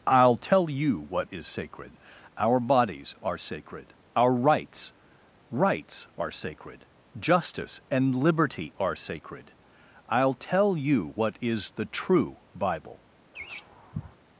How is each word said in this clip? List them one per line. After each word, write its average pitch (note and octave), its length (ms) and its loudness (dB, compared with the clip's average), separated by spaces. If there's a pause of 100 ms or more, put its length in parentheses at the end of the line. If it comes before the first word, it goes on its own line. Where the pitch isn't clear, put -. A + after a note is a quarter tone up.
I'll B2+ 300 6
tell F#3+ 300 2
you C#3 320 0
what E2+ 320 -4
is E2+ 140 -10
sacred. - 540 -12 (380)
Our A#2+ 240 2
bodies A#2 600 0
are F2 160 -4
sacred, D#2 580 -12 (200)
our B2 180 4
rights B2 600 0 (580)
rights B2 560 -2 (100)
are D#2+ 140 -4
sacred, - 540 -12 (340)
justice - 680 0
and C3 260 2
liberty C#3+ 600 0
are F2+ 200 -2
sacred. - 580 -12 (560)
I'll C3 240 2
tell F#3+ 420 0
you C3 400 0
what G#2+ 240 -2
is A#2 380 -4
the A2 80 -4
true G#2+ 540 0 (140)
bible. - 520 -6 (1300)